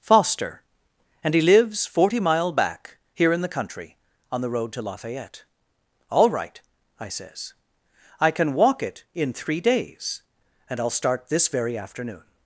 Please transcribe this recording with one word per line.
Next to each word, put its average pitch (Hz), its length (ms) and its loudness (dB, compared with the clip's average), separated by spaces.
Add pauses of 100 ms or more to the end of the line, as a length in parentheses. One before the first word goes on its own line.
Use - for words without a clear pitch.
Foster, - 600 2 (600)
and 156 120 0
he 165 60 6
lives 208 440 4
forty 202 340 2
mile 170 320 0
back 101 460 -2 (160)
here 165 180 2
in 170 100 0
the 180 140 -6
country, 95 420 -8 (340)
on 123 100 -4
the 127 80 -4
road 117 240 -4
to 127 80 -8
Lafayette." 113 640 -10 (680)
"All 196 220 4
right," 104 280 -8 (400)
I 107 80 -10
says, - 460 -14 (640)
"I 160 120 4
can 156 240 0
walk 240 260 2
it 104 220 -8 (100)
in 147 180 -2
three 156 300 -6
days. 208 640 -4 (440)
And 123 120 -8
I'll 120 100 -2
start 127 400 -2
this 160 200 0
very 120 280 -2
afternoon." 101 460 -10 (220)